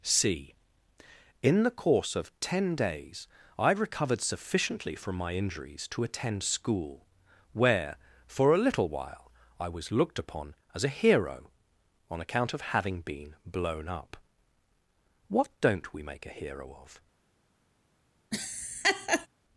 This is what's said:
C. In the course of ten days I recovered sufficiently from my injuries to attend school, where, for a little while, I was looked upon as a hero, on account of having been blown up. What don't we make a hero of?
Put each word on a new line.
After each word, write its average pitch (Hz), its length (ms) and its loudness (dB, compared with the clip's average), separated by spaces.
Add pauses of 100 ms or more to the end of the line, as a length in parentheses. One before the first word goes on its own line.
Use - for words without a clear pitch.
C. 78 540 2 (840)
In 190 220 6
the 240 80 2
course 135 440 2
of 85 240 -4
ten 180 360 0
days 80 520 -4 (300)
I 127 140 4
recovered 151 500 0
sufficiently - 760 -2
from 95 200 -6
my 87 180 -4
injuries 80 560 -4
to - 140 -2
attend 110 400 -4
school, 82 640 -2 (480)
where, 104 440 4 (300)
for 139 260 6
a 170 40 6
little 196 320 2
while, 69 420 -10 (280)
I 87 100 -4
was 85 220 -8
looked 139 280 2
upon 73 360 -10 (180)
as - 100 -2
a 143 60 2
hero, 104 600 2 (580)
on 85 120 -4
account 120 320 0
of 147 80 -8
having 95 400 0
been 76 340 -10 (100)
blown 82 420 -4
up. 87 300 -10 (1080)
What 233 220 2 (120)
don't 104 320 2
we 76 100 -10
make 71 220 -12
a - 40 -10
hero 67 520 -10
of? - 200 -20 (2500)